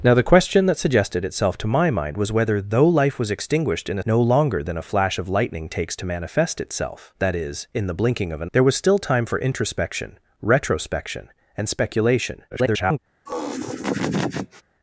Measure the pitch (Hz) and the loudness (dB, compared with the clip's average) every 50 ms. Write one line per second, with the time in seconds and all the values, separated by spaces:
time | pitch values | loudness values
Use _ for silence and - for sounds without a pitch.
0 | - 123 123 123 160 - 170 185 - - - 196 190 190 160 - - 165 131 110 | 6 6 6 6 6 6 6 6 6 4 2 2 4 4 0 0 -2 2 2 2
1 | 98 - - 90 90 87 - - 110 92 90 - - 107 117 147 175 170 123 90 | 2 2 -2 -4 -4 -4 -2 0 0 0 0 -2 -4 0 0 2 2 2 0 -2
2 | 73 76 71 101 104 104 110 110 113 107 107 101 95 101 110 117 147 170 175 147 | -4 -4 -4 -4 -4 0 0 0 2 2 0 0 0 0 4 4 4 6 6 4
3 | 139 143 - - 120 101 101 - - - 147 160 160 107 82 - - - 95 101 | 2 2 0 -2 -4 -4 -2 -6 -2 -2 -2 0 0 0 -2 -2 -4 -6 -6 -4
4 | 90 110 110 117 120 117 120 139 156 143 92 78 73 87 82 82 - - - 101 | 0 2 2 4 4 4 4 4 2 2 0 -2 -2 -4 -6 -6 -6 -2 0 0
5 | 95 95 - - 87 92 95 101 120 - - 82 80 - - 98 85 - - - | 0 0 0 -4 -4 -2 0 0 0 -2 -4 -10 -10 -6 -4 -4 -4 -4 -6 -8
6 | - 90 87 87 85 - - 147 165 - - - - _ - - 73 64 - - | -6 -6 -6 -6 -8 -4 0 -2 -2 0 -2 -8 -8 _ -6 -6 -6 -6 -6 -14
7 | - - _ _ 95 95 87 87 80 71 73 - - _ _ 117 101 92 85 - | -20 -20 _ _ -2 -2 -2 -2 -4 -6 -8 -10 -14 _ _ -4 -2 -2 -2 0
8 | 107 123 120 - 101 82 80 73 82 90 - 127 131 135 131 - - 185 196 196 | 0 0 0 0 -4 -4 -4 -6 -8 0 2 4 4 4 2 2 2 2 2 2
9 | - - 135 123 117 - - - - 131 131 - - - - - 85 - - - | 2 0 0 0 0 -2 -4 -2 -2 -2 -2 -2 -4 -4 -2 -4 -4 -4 -4 -10
10 | 110 - 95 _ _ _ _ _ - 101 120 139 - - 98 78 - - - 73 | -10 -10 -14 _ _ _ _ _ 2 2 2 2 2 0 -2 -2 -2 -4 -6 -6
11 | - - - - 50 - _ _ _ _ _ - 104 - - - 117 104 - 113 | -6 -8 -12 -12 -12 -14 _ _ _ _ _ -6 -6 -6 -2 -4 -4 -2 0 2
12 | 107 117 131 120 - - - - - _ - - 123 123 107 101 - - 151 135 | 2 4 2 2 0 -4 -8 -12 -14 _ -4 -2 0 0 0 0 2 0 0 -2
13 | _ _ _ _ _ - - 330 - - - - - - - - - - - - | _ _ _ _ _ -8 -8 -6 -6 -6 -8 -8 -8 -8 -8 -6 -4 -4 -2 -2
14 | - - - - - - - - - - - - _ _ _ _ | -2 0 0 0 -2 -2 -4 -6 -8 -8 -14 -20 _ _ _ _